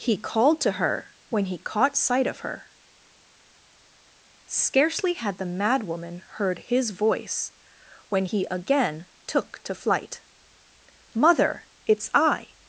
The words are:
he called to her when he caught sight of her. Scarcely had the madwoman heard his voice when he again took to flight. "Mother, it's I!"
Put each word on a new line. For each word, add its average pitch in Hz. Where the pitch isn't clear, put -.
he 220
called 254
to 208
her 165
when 208
he 185
caught 240
sight 254
of -
her. -
Scarcely 320
had 208
the 190
madwoman 175
heard 185
his 247
voice -
when 190
he 185
again 180
took -
to 185
flight. -
"Mother, 262
it's -
I!" 294